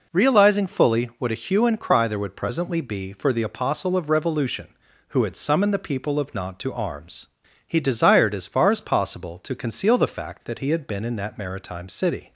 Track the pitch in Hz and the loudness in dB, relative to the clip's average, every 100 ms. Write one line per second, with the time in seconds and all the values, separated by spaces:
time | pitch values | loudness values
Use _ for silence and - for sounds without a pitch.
0 | _ 175 269 240 202 202 190 - 135 113 | _ 2 4 6 6 4 -2 4 4 4
1 | 120 _ 123 110 - 196 233 220 - 120 | 0 _ -4 -4 0 2 2 0 2 2
2 | 113 107 98 - 104 131 175 170 127 101 | 4 0 -4 -4 -4 -2 -2 -4 -4 -6
3 | 95 95 139 113 110 - 131 156 185 185 | -6 -2 0 0 -2 -2 -2 -2 -2 -2
4 | 151 156 160 151 131 - 87 _ _ _ | 0 0 2 0 -2 -4 -12 _ _ _
5 | _ 135 107 - - 156 202 202 - 131 | _ 0 0 -2 0 2 2 -2 -4 -4
6 | 147 143 139 101 92 92 131 - 98 73 | -2 -4 -2 -4 -6 -6 -6 -4 -4 -6
7 | 80 - - _ _ _ _ 165 139 120 | -12 -16 -16 _ _ _ _ -2 0 2
8 | 170 208 110 98 - 131 170 220 - 117 | 4 6 4 0 -4 2 2 2 0 0
9 | 98 90 85 85 - 120 117 - 196 240 | 0 -6 -10 -12 -10 -6 -6 -2 2 2
10 | 147 - 82 92 - 117 139 160 139 98 | 2 -2 -10 -10 -10 -6 -2 -2 -2 -4
11 | 113 113 101 - 95 95 - 87 90 - | -2 -4 -6 -6 -6 -6 -8 -10 -8 -2
12 | 180 104 - | -2 -2 -8